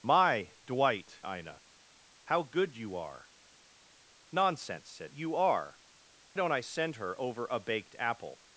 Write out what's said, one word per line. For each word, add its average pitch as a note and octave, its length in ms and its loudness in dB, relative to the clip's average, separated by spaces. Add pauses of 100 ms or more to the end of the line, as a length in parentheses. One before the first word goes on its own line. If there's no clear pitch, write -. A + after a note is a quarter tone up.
"My, C#3 480 4 (140)
Dwight," B2+ 600 0
Ina, E2 360 -10 (640)
"how E3+ 180 2
good D#3+ 320 0
you G#2+ 200 -8
are!" D2 360 -10 (1000)
"Nonsense!" D#3+ 580 0
said - 240 -14
you D#3 280 -6
are. A2 460 2 (540)
Don't F#3 160 2
I C3+ 100 2
send D#3+ 360 -2
her F#2 220 -4
over A#2+ 300 -4
a A#2+ 100 -2
baked G#2+ 400 -4
apple? G#2+ 440 -4 (140)